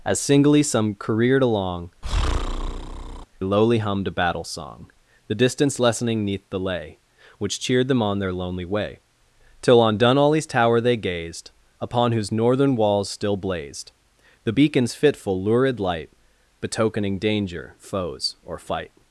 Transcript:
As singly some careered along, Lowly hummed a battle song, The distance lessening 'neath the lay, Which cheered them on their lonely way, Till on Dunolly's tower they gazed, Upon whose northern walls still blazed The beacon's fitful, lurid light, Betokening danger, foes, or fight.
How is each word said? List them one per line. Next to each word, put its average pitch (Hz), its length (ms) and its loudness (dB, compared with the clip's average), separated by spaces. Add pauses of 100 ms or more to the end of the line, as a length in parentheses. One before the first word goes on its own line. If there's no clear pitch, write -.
As 98 160 -2
singly 143 440 4
some 107 320 0
careered 123 480 2
along, 92 480 -2 (1500)
Lowly 107 380 4
hummed 101 280 -2
a 90 40 -6
battle 85 320 -2
song, 65 480 -14 (340)
The 110 80 -4
distance 127 460 2
lessening 117 440 0
'neath 98 260 -4
the 95 100 -4
lay, 85 400 -8 (380)
Which 101 220 -6
cheered 127 280 0
them 131 140 2
on 101 180 0
their 95 120 -2
lonely 90 340 -6
way, 92 340 -6 (600)
Till 120 180 8
on 110 180 4
Dunolly's 143 480 4
tower 117 340 2
they 123 160 2
gazed, 87 540 -8 (300)
Upon 120 320 0
whose 110 200 -2
northern 127 440 2
walls 104 340 2
still 104 260 -2
blazed 87 560 -8 (520)
The 117 80 -2
beacon's 135 440 2
fitful, 101 480 0
lurid 120 380 0
light, 85 300 -4 (500)
Betokening 104 580 -2
danger, 98 600 -4
foes, - 680 -8
or 80 140 -10
fight. 82 320 -8 (200)